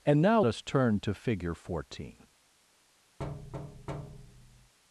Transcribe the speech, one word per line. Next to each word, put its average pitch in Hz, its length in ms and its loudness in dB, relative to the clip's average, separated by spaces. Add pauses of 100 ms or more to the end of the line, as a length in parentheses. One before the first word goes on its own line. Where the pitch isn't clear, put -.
And 147 180 4
now 214 240 6
us 110 160 0
turn 123 380 2
to 104 140 -4
Figure 85 400 -4
fourteen. - 720 -10 (2750)